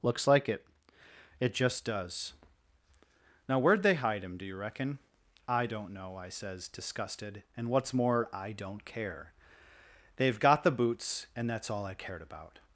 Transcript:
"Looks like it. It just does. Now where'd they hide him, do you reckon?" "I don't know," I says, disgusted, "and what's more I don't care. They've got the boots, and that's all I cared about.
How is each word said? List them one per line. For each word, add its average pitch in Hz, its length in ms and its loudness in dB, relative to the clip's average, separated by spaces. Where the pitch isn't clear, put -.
"Looks 120 260 0
like 139 200 8
it. - 180 -4
It 123 140 2
just - 320 2
does. 95 480 -6
Now 135 100 4
where'd 180 240 6
they 196 120 6
hide 110 280 -2
him, 90 140 -8
do 95 80 -8
you 95 100 -8
reckon?" 131 440 -6
"I 120 180 2
don't 107 260 -6
know," 95 240 -10
I 90 140 -10
says, 92 400 -8
disgusted, - 720 -8
"and 117 120 -4
what's 131 240 2
more 120 380 4
I 98 220 -8
don't 104 320 -10
care. 90 480 -8
They've 127 240 2
got 143 240 6
the 175 80 6
boots, 117 640 -2
and 117 140 -2
that's 113 200 -6
all 101 160 -4
I 95 80 -8
cared 92 280 -10
about. 80 400 -16